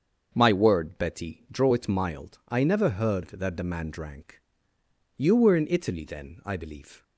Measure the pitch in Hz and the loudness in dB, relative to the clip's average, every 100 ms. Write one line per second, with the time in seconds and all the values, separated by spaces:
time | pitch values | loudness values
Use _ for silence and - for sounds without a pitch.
0 | _ _ _ 117 117 98 110 92 82 - | _ _ _ 2 4 6 6 4 0 -4
1 | 87 - 82 - _ - 131 120 - 95 | -6 -4 -10 -12 _ 0 2 2 0 -2
2 | 92 76 - _ _ 120 143 208 196 92 | -2 -8 -14 _ _ -2 0 2 0 0
3 | 110 98 82 98 95 90 90 85 80 78 | -2 -2 -6 -6 -6 -4 -4 -4 -6 -8
4 | 78 71 - - _ _ _ _ _ _ | -12 -12 -20 -20 _ _ _ _ _ _
5 | _ - 143 240 226 175 151 175 156 85 | _ -2 2 4 6 4 2 -2 -2 -6
6 | 76 73 71 85 - 92 80 76 69 - | -8 -12 -12 -14 -8 -8 -8 -14 -18 -20
7 | _ | _